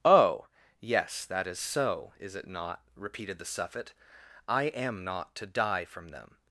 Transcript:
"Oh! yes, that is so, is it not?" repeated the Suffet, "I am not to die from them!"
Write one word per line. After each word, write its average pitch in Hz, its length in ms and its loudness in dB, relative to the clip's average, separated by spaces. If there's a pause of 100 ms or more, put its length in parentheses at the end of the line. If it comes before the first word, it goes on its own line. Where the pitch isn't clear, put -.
"Oh! 120 440 8 (320)
yes, - 460 0
that 92 200 -2
is 90 140 -8
so, 120 580 -2
is 98 180 -12
it - 120 -10
not?" 85 340 -8 (140)
repeated 98 420 -10
the 85 80 -14
Suffet, - 480 -8 (540)
"I 127 160 2
am 123 400 -4
not 92 320 -6
to 110 100 -10
die 98 400 0
from 85 220 -16
them!" 76 320 -18 (120)